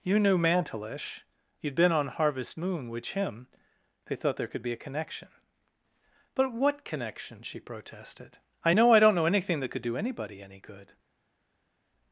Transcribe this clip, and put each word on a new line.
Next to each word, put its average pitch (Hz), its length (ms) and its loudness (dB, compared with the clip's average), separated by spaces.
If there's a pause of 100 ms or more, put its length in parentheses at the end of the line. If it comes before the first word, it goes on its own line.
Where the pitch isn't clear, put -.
You 196 160 2
knew 202 180 4
Mantelish. 165 880 -2 (360)
You'd 139 140 -4
been 175 160 6
on 147 160 2
Harvest 135 520 -2
Moon 160 320 -4
which 117 240 -6
him. 127 340 -6 (600)
They 135 80 -4
thought 135 220 -2
there 117 100 -2
could 117 160 -8
be 120 100 -4
a 113 40 -4
connection." - 520 -8 (1040)
"But 262 180 2
what 277 320 0
connection?" 113 580 -8
she - 160 -10
protested. 110 800 -14 (260)
"I 170 120 4
know 233 200 6
I 214 60 8
don't 214 160 8
know 165 100 2
anything 180 360 2
that 127 80 -2
could 120 140 -4
do 117 140 -2
anybody 107 460 -6
any 98 160 -16
good!" 101 340 -18 (1200)